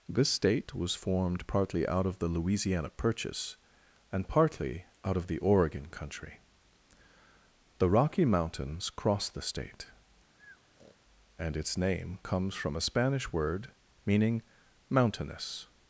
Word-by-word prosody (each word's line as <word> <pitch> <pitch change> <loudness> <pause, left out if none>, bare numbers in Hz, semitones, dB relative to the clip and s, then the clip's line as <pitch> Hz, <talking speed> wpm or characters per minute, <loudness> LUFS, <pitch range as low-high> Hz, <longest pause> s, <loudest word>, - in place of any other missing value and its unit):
This - - +3
state - - +2
was 85 +1 -1
formed 90 -3 -1
partly 95 -4 +1
out 95 +1 +1
of 95 0 -4
the 85 - 0
Louisiana 90 0 0
Purchase, 115 0 -2 0.5
and 95 0 -3
partly 155 - +2 0.2
out 95 -1 -1
of 90 -1 -2
the 80 -4 -3
Oregon 90 -7 +4
country. 80 -4 -11 1.4
The 90 -1 +4
Rocky 150 - +5
Mountains 80 - 0
cross 105 -2 +1
the - - -11
state, - - -6 1.5
and 80 -1 -4
its 75 - -1
name 90 0 -1
comes 95 +1 -2
from 75 - -3
a 85 - -4
Spanish 130 +7 +1
word 80 +4 -2 0.3
meaning 110 +3 +3 0.5
"mountainous." 115 - 0
95 Hz, 125 wpm, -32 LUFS, 85-105 Hz, 1.5 s, Rocky